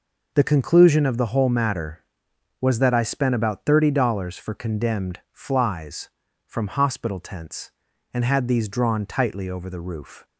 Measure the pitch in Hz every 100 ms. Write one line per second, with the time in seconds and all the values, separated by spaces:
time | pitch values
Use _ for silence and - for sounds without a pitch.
0 | _ _ _ - 135 147 - 175 175 151
1 | 143 120 117 127 131 120 113 90 78 78
2 | _ _ _ _ _ _ 131 113 131 120
3 | 113 - 135 123 110 101 - 151 151 143
4 | 123 104 90 - - 104 113 107 117 107
5 | 92 90 _ - - 135 117 87 78 -
6 | - _ _ _ _ - 104 - 143 -
7 | 113 92 - 90 80 - - _ _ _
8 | _ 123 120 139 123 120 104 117 120 110
9 | 101 - 127 101 95 92 90 87 87 82
10 | 71 - _